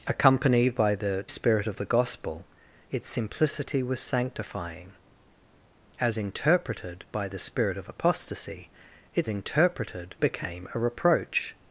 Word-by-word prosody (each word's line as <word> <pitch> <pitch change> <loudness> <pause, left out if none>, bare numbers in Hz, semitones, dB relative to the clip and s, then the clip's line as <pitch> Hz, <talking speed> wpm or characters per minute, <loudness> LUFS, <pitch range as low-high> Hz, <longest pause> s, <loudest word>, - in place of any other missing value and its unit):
Accompanied 130 -2 +5
by 105 -4 +4
the 100 -1 -2
spirit 110 -2 +1
of 105 - -3
the 100 - -3
gospel 125 +3 0 0.4
its - - -4
simplicity 140 +4 0
was 130 -1 -1
sanctifying; 100 -8 -4 1.1
as 115 -2 +2
interpreted 105 - 0
by 100 -2 -2
the 95 0 -7
spirit - - 0
of - - -9
apostasy - - -2 0.4
its 110 - +1
interpreted 105 - 0
became 90 +2 -2
a 115 - -2
reproach. 120 +9 +2
115 Hz, 120 wpm, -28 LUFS, 100-130 Hz, 1.1 s, Accompanied